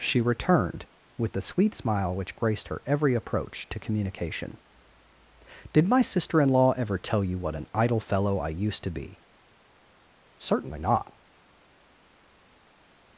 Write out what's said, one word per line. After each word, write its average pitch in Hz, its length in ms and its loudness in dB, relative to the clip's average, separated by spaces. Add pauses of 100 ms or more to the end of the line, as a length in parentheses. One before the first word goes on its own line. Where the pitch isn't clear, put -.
she - 200 2
returned, 120 640 2 (320)
with 113 160 -2
the 98 80 -2
sweet 208 340 0
smile 98 400 -2
which 95 200 -6
graced 110 340 -2
her - 160 -6
every 143 280 2
approach - 560 -4
to - 100 -8
communication. 98 800 -4 (1160)
"Did 156 140 6
my 247 140 4
sister - 400 2
in 139 80 4
law 131 220 6
ever 110 260 -2
tell 101 260 0
you 90 140 -2
what 85 180 -4
an 76 200 -8
idle 117 240 2
fellow 98 400 0
I 76 100 -4
used 98 360 -4
to 95 60 -2
be?" 78 300 -10 (1160)
"Certainly - 400 -4
not. 98 360 0 (2000)